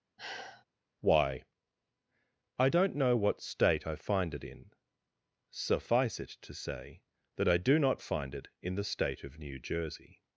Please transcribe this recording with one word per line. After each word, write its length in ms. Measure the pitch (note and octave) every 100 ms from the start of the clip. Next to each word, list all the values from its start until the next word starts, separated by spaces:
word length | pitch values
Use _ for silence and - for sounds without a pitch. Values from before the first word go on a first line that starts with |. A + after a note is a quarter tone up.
| _ _ - - - - _ _ _ _
Why 420 | G2+ D#2 C#2 C2+ _ _ _ _ _ _ _ _ _ _ _ -
I 100 | C3
don't 300 | E3 F#3+ D3
know 200 | C3 A#2+
what 240 | G2+ -
State 460 | - - G2 D#2+ -
I 80 |
find 400 | D2+ - G2 F2
it 100 | D2
in. 280 | C2+ B1+ - _ _ _ _ _ _ _ _
Suffice 680 | - - E2+ - A#2+ B2+ -
it 100 | C2+ -
to 120 | - D2+
say, 480 | - C2 C2+ D#2 _ _ _ -
that 120 | F#2
I 100 | F2
do 200 | G#2+ D#3
not 240 | C#3 -
find 320 | - E2 C#2
it 140 | C#2 - _
in 100 | G2+
the 100 | F#2
State 380 | G2+ - D2+ C2
of 160 | C#2 D2
New 220 | D2 C2+
Jersey. 600 | - E2 D#2+ - C#2 _ _